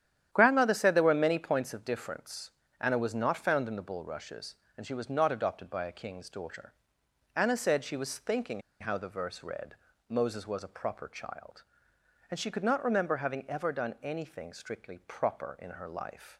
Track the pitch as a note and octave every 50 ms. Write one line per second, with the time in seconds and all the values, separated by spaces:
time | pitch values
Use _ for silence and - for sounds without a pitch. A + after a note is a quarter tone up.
0 | _ _ _ _ _ _ _ - A3 B3+ C4+ C4+ B3+ A3 G#3 - - G3 E3+ E3+
1 | D#3+ D#3+ D3+ D3+ D3+ D#3+ E3 D#3+ - - D3+ C3+ B2+ - - G#2+ A2 - A#2+ -
2 | - - F2 - _ - - - - - _ _ _ _ _ _ - B2+ B2+ A#2+
3 | A#2 A2 A2 A2+ A2+ C3+ E3+ - - F#3 D#3+ C#3+ B2+ A2 A2 G2+ F2+ G2 F#2+ F2
4 | D#2+ D#2+ D#2 D2 - - - A1+ - - - _ _ _ _ - A2 - C3+ B2
5 | A#2 C3 C3+ D3 D#3+ D#3 C3+ A2 A2+ G#2+ - - F#2+ F2+ - F#2 F2 F2 - -
6 | - G#2 F#2 F2+ F2 - - G2+ F2 E2 - - - - _ _ _ _ _ _
7 | _ _ _ _ _ _ _ D#3 F#3+ A#3 B3 A#3 - F#3 D3+ C#3+ C#3 - D3 C3
8 | C#3 C3+ - - _ - G#3+ B3 A#3+ - A#2+ G2 - _ _ _ G2+ A2 G#2+ F#2+
9 | G2+ F#2+ - F#2+ F2+ F2+ - - - E2+ E2 - - - - _ _ _ _ _
10 | _ _ A#2 B2 A#2+ A#2 G#2 G#2+ G2 G#2 G#2 F#2+ F#2+ F2+ _ - - F2+ - -
11 | - - - - - - - - - - - - _ _ _ _ _ _ _ _
12 | _ _ _ _ _ _ F3 E3 - A3 - F#3+ F3+ A3 C4+ C#4 - B3 A3 G3+
13 | F3+ D#3 D#3 C3 C#3 C3+ C3 C3+ C3+ - C#3 D3+ E3+ E3+ C#3+ C#3 B2 A#2 - -
14 | - C#3+ D#3 E3 D#3+ - - - E2 E2+ - - - - A2+ - - - F2+ F2+
15 | _ - - - - A2+ - - - - C#2 - - F2+ E2+ - F2+ E2 E2 -
16 | - - - - - - -